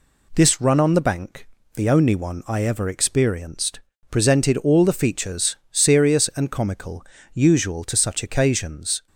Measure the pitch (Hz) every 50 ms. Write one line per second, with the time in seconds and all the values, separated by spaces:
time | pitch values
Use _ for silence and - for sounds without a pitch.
0 | _ _ _ _ _ _ - - 160 - - - 120 131 135 147 156 156 165 175
1 | 151 131 92 87 92 - _ - - - - _ _ _ _ - 104 110 135 160
2 | 156 123 104 90 87 87 87 87 - - 113 104 107 113 117 - 98 95 92 -
3 | - - - 135 131 117 92 85 85 82 80 - - - - - _ _ _ _
4 | _ _ - 120 104 135 135 139 131 139 127 - - 147 147 165 175 190 - -
5 | - 117 101 - - 98 90 87 - - - _ _ _ - - - - 143 147
6 | 147 147 151 147 - - _ - 139 139 - - 113 101 95 - - 87 87 87
7 | - - - - - _ - 120 131 165 170 135 95 101 82 85 85 - - 113
8 | - 110 - - - - - 135 135 139 127 - - 80 78 73 - - - -
9 | _ _ _